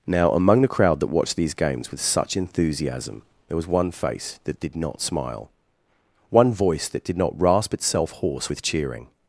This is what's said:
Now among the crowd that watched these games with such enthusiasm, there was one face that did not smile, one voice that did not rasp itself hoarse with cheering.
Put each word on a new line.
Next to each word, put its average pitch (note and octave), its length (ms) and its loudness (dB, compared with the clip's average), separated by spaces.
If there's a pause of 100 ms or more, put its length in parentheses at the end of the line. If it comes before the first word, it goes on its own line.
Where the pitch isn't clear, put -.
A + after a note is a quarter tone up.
Now F2 240 2
among G2+ 320 6
the C3+ 60 4
crowd E2+ 340 2
that - 60 0
watched D2+ 280 -2
these D#2+ 180 -2
games C2+ 380 -2
with C2+ 100 -10
such - 360 -2
enthusiasm, C#2+ 840 -2 (240)
there E2 100 -4
was E2 100 -2
one F2+ 240 2
face - 540 -6
that - 140 -6
did D#2 160 -8
not E2 260 -6
smile, B1 500 -6 (800)
one A#2+ 240 6
voice F#2 360 2
that - 140 -8
did F2 140 -4
not F2 220 0
rasp F2+ 340 2
itself - 380 -2
hoarse C#2+ 400 -4
with - 160 -8
cheering. B1 460 -4 (200)